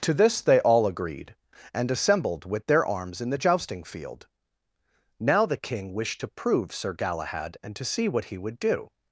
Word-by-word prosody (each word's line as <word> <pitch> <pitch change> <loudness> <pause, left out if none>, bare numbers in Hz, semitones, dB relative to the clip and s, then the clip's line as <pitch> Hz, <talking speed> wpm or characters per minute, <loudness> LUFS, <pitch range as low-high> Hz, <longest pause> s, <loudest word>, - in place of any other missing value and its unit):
To 160 - +2
this 225 +3 +5
they 130 - +7
all 115 -2 +6
agreed, 85 -6 -7 0.4
and 125 +3 -1
assembled 130 - +2
with 105 +3 -5
their 155 +2 +5
arms 90 -2 -5
in 120 - -3
the 140 - -1
jousting 170 - +1
field. - - -13 0.9
Now - - +4
the - - -2
king 95 -6 -7
wished 110 +2 -4
to - - -6
prove - - -1
Sir - - -4
Galahad - - -5
and 105 0 -11
to 135 - -8
see 230 - 0
what 205 - -1
he 95 - -10
would 110 +5 -8
do. 435 - -1
115 Hz, 190 wpm, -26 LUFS, 95-160 Hz, 0.9 s, they